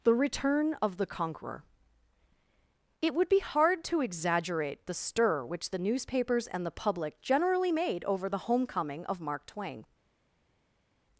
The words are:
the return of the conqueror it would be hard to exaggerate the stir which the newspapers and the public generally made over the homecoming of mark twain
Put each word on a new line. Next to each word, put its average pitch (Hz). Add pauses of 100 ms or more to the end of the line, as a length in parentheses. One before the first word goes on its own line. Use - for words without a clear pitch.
the 233
return 285
of 196
the 185
conqueror 143 (1400)
it 320
would 349
be 392
hard 330
to 339
exaggerate 170
the 180
stir 170
which 165
the -
newspapers 240
and 180
the 170
public 175
generally 359
made 311
over 190
the 185
homecoming 180
of 185
mark 147
twain 147 (1300)